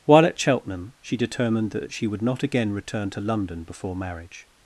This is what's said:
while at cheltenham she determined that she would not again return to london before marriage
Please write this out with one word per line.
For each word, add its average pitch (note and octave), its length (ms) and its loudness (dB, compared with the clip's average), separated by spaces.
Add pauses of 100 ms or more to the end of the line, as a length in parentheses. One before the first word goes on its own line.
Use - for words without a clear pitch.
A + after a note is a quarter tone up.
while D#3 200 10
at F3 140 -2
cheltenham G2+ 600 -2
she - 140 -4
determined A2 560 0
that C#2+ 200 -6
she - 160 -4
would G#2 140 -4
not B2 220 0
again A#2+ 300 0
return G2+ 380 -4
to G2 100 -8
london G2 420 -4
before F2+ 320 -8
marriage F2+ 520 -10 (180)